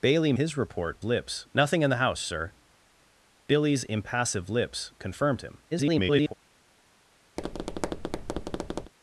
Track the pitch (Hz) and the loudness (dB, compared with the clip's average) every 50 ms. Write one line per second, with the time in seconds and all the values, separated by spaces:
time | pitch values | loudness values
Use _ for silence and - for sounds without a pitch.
0 | - 127 147 165 160 151 127 113 147 165 147 135 110 - - 98 87 82 80 _ | 6 4 4 6 4 4 4 4 2 0 0 -2 -4 -4 -2 -4 -4 -4 -4 _
1 | - 110 120 107 - - - - - _ - 131 147 139 - 170 147 139 127 120 | -2 0 0 0 -2 -4 -10 -10 -10 _ 2 2 4 4 4 4 4 4 4 4
2 | 131 117 87 - - - 90 78 82 95 - _ _ _ _ _ _ _ _ _ | 2 0 0 -2 -6 -6 -4 -4 -6 -6 -10 _ _ _ _ _ _ _ _ _
3 | _ _ _ _ _ _ _ _ _ - 139 151 151 151 143 127 - - 107 107 | _ _ _ _ _ _ _ _ _ 2 2 4 4 2 2 0 0 -2 -2 -4
4 | 101 - - 120 123 - - 101 87 95 110 123 101 - - - - - - _ | -2 -2 -2 -2 0 0 -2 -4 -4 0 0 0 0 0 -4 -10 -10 -10 -14 _
5 | - 95 87 - 143 147 127 - - - - - _ _ - 202 139 151 165 123 | -10 -10 -4 0 0 0 0 -2 -4 -12 -16 -16 _ _ -2 0 2 2 4 4
6 | 95 90 147 139 147 - - _ _ _ _ _ _ _ _ _ _ _ _ _ | 4 6 4 4 4 2 -2 _ _ _ _ _ _ _ _ _ _ _ _ _
7 | _ _ _ _ _ _ _ - - - - - - - - - - - - - | _ _ _ _ _ _ _ -8 -8 -6 -6 -6 -8 -6 -4 -4 -4 -4 -6 -8
8 | - - - - - - - - - - - - - - - - - - _ _ | -6 -6 -6 -6 -6 -6 -6 -4 -4 -6 -8 -8 -8 -8 -8 -8 -10 -10 _ _